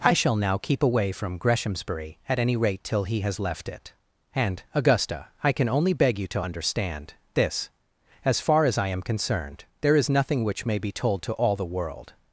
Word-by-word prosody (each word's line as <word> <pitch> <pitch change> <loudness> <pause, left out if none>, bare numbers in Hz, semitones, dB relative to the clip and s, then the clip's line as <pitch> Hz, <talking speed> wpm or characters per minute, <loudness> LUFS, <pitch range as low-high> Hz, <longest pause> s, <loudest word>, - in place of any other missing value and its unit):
I - - +7
shall 125 -8 +4
now 100 -2 +1
keep 135 +8 -2
away 120 -8 +3
from 90 -2 -6
Greshamsbury, 90 -8 -1
at 130 -1 +1
any 120 0 +2
rate 105 -4 0
till 105 -2 -1
he 110 +2 -2
has 100 -1 -2
left 90 -5 -4
it; - - -13 0.4
and, 95 -2 -1
Augusta, - - +2 0.2
I 145 - +5
can 130 -2 +1
only 155 +9 +3
beg 125 - +3
you 100 -2 -4
to - - -2
understand, 85 -3 -3 0.2
this, - - +1 0.6
as - - +3
far 155 0 +4
as 125 -6 +2
I 100 - +1
am 90 -1 -4
concerned, 90 -8 -3 0.2
there 150 +1 +5
is 145 0 +4
nothing 140 -3 +2
which 105 +1 -3
may 110 -3 0
be 100 -2 -5
told 100 -7 -1
to 110 - -3
all 110 -3 +1
the 95 - -3
world." 85 -4 -6
105 Hz, 205 wpm, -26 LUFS, 95-125 Hz, 0.6 s, I